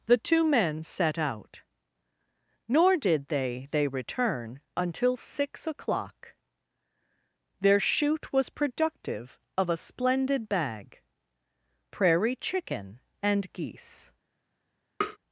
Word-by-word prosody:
The 240 +1 +8
two 330 +6 +3
men 195 - +2
set 160 -1 -1
out. 135 -10 -4 1.1
Nor 345 +9 +6
did 165 - +1
they 130 -3 -2
they 150 -1 +2
return 130 - -3
until 180 +9 +1
six 285 +5 -5
o'clock. 315 -2 -4 1.3
Their 200 +1 +6
shoot 295 +9 +1
was 270 -1 +3
productive 290 - -3 0.2
of 190 -2 +2
a 170 - +1
splendid 255 +2 0
bag 135 - -3 0.9
prairie 185 +9 +3
chicken 110 - -4 0.2
and 200 -2 +1
geese. - - -9
200 Hz, 100 wpm, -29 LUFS, -, 1.3 s, The